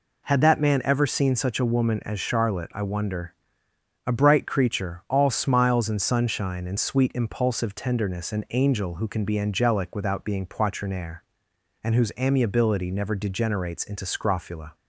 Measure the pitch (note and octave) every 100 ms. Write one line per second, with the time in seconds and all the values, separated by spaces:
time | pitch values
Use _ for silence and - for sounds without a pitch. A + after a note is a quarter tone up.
0 | _ _ - C#3 D#3 - D3 C#3 - C#3
1 | C#3+ - C3+ B2+ C3 - B2 A#2 A#2 A2
2 | - G#2 - A#2 A2+ F#2 E2 G#2 G2+ G#2
3 | G#2 F2+ F2 _ _ _ _ _ _ _
4 | - A#2+ D3 D3+ - - B2 - F2+ F2
5 | _ C#3 C#3+ - - B2+ B2 B2 A2 G#2
6 | - A#2+ A#2+ - F#2+ F2+ F2+ G2 - C#3
7 | C3 B2+ A#2 - B2+ A#2 A2 - B2+ B2
8 | G2+ F2+ - G#2+ - B2 C#3 A2+ F#2 E2+
9 | A2 A2 G2+ G#2 G#2 G2 A#2+ G#2+ F#2 G#2
10 | G2 G2 - G2 F#2 - G#2+ - G2 F#2+
11 | E2 E2 _ _ _ _ _ _ A2+ A#2
12 | G#2+ - C3 C3+ A2+ A#2 A2+ G2 F2+ G2
13 | G2+ G#2 G2+ G2 A2+ G2+ F2 E2+ - G2
14 | - - G#2+ F#2 - E2 D#2 -